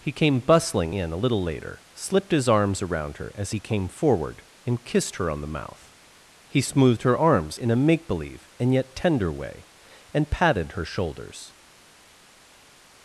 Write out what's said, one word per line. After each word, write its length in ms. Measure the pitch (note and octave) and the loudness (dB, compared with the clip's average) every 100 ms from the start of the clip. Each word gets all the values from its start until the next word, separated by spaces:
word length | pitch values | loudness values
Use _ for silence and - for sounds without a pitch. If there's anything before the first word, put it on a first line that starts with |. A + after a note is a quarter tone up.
He 80 | - | -6
came 280 | - D#3 C3 | 2 2 2
bustling 560 | - E3 - G#2+ E2 | 6 4 4 0 0
in 180 | G2 E2 | -2 -4
a 60 | E2 | -2
little 260 | B2 A2 | 0 0
later, 400 | F2 C#2 G1+ G1+ - | -2 -4 -10 -16 -20
slipped 400 | - - F#3+ - | -14 -2 -2 2
his 160 | D#3+ B2 | 0 4
arms 340 | G#2+ G2+ F#2+ | 4 4 0
around 360 | F#2 E2+ D2 - | -2 -4 -4 -8
her 160 | A1+ - | -12 -8
as 160 | G2 | -6
he 80 | A2 | -6
came 300 | - G#2+ F#2 | -4 -2 -2
forward 560 | - D#3+ G2+ C2 A#1+ - - | 0 2 2 0 -8 -20 -10
and 200 | - A#2+ | -6 -6
kissed 320 | - G3+ - - | -2 -2 -2 -4
her 120 | F2 | -4
on 120 | D2 | -4
the 80 | D2 | -6
mouth. 440 | D2+ G1+ - - - - - - - - | -8 -10 -18 -20 -20 -20 -20 -20 -20 -4
He 140 | C#3+ | -2
smoothed 420 | - C#3+ B2+ A#2 | 0 4 6 6
her 160 | B2+ B2 | 2 2
arms 400 | D#3+ A2+ D#2 - | 4 2 0 -4
in 140 | A#2 | 0
a 60 | A#2 | 2
make 300 | D3 D#3+ - | 2 2 0
believe 440 | F2 D2 B1+ - - | -4 -4 -14 -20 -4
and 140 | B2 | 0
yet 200 | C3 C3 | 0 -2
tender 380 | - F3+ C#3+ F2+ | -2 0 2 0
way, 360 | C#2+ C#2 G1+ - - - - - | -4 -10 -12 -20 -20 -20 -20 -4
and 180 | D3 D3+ | -2 -2
patted 420 | - F3 G#2+ D2+ | 2 2 2 -2
her 120 | - | -6
shoulders. 720 | D#2+ - E2+ C2 G1+ - - - - - - - - - - - - - - - - - | -6 -4 -4 -6 -14 -16 -20 -20 -20 -20 -20 -20 -20 -20 -20 -20 -20 -20 -20 -20 -20 -20